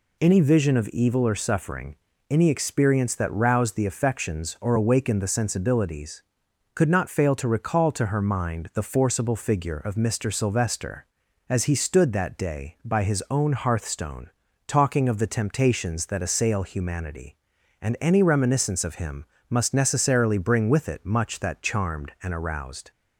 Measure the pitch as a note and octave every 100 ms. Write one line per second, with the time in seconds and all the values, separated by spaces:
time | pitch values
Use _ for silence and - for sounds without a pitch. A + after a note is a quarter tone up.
0 | _ _ E3+ G3 C#3 D#3+ C#3+ B2+ G#2 -
1 | B2 B2+ A#2+ G2+ - G2+ - C2 C#2 -
2 | _ _ _ D3+ E3+ C3 - - C#3 C3+
3 | A#2+ - A2 G2 A#2+ B2 A#2 - G2+ -
4 | C#3 B2+ - D#2 D#2+ - A2+ A#2 G#2+ C3
5 | C3 G#2 F#2+ - G#2+ G2 G2 B2 F#2+ D2+
6 | D2+ - _ _ _ _ _ - D3+ F3+
7 | E3+ - C#3+ C3 B2 A2+ - E3+ D#3+ -
8 | A2 G#2+ G2+ F#2+ F2 E2 E2 - - C3
9 | C3 - A#2 A2 - G2+ E2+ D#2 G#2+ G2+
10 | A2+ - A2+ - G#2+ A2 A#2 - - -
11 | _ _ _ _ _ B2+ - C#3 - F#3
12 | D#3+ G2+ F2 - F#2 D2+ C#2 _ A#2+ A2+
13 | G2 G2 - C#3 D3 C3+ B2+ A2+ - -
14 | D#2+ B1+ B1+ _ _ _ - D3 C#3 D3
15 | C3 G#2+ A2 - G#2 - C3 A#2 F#2 E2
16 | - G2 F2+ - A2+ G#2 F#2 G2 F2 E2+
17 | D#2+ C#2+ C2 _ _ _ _ _ A2 A#2
18 | E3 F#3+ F3+ D3 B2 C3 - F#2 E2+ -
19 | D#2+ C#2+ - _ _ A#2+ A#2 C3+ C3 B2+
20 | - B2 A#2 G2+ F2+ A#2 G#2+ D3+ - D2
21 | - A2+ A2 - F#2+ D2+ - A2 F2+ D#2
22 | C#2+ - F#2+ E2 E2 D2+ C2 C2 - _
23 | _